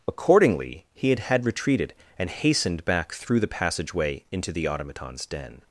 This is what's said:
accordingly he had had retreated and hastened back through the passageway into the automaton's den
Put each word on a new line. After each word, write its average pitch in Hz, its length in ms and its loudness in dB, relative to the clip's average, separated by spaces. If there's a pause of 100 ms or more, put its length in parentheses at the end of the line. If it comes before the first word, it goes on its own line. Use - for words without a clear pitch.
accordingly 85 840 4
he - 160 0
had 127 100 4
had 123 260 0
retreated 113 480 0 (240)
and 92 120 -2
hastened 95 560 0
back 87 280 0
through - 260 0
the 104 80 2
passageway 78 840 -4
into 92 200 -4
the 82 160 -2
automaton's 71 580 -8
den 65 340 -10 (120)